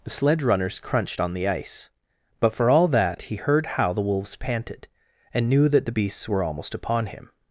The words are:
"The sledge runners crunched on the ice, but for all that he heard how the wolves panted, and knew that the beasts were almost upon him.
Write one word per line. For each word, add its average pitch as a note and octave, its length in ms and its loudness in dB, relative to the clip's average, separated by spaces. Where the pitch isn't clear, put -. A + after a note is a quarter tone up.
"The - 60 -12
sledge D#3 320 0
runners F#2+ 380 0
crunched - 420 -2
on F2+ 140 -2
the F#2 140 -2
ice, - 420 -6
but A2+ 160 2
for A#2+ 160 2
all E3 160 6
that G2+ 360 0
he - 120 -6
heard D3+ 320 0
how - 260 0
the G#2 80 0
wolves G2+ 360 -2
panted, - 500 -6
and A#2+ 160 2
knew C#3 200 6
that C#3+ 160 4
the A#2+ 60 -2
beasts G#2+ 400 -2
were G2 140 0
almost D#2 320 -4
upon A2+ 320 -2
him. - 240 -12